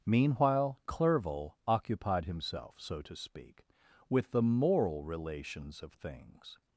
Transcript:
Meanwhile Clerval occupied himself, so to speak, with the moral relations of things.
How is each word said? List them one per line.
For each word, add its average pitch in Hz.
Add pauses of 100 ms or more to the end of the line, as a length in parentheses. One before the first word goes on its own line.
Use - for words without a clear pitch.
Meanwhile 135
Clerval 85 (100)
occupied 101
himself, 85
so 76
to 87
speak, - (420)
with 127
the 120
moral 117
relations 76
of 76
things. - (180)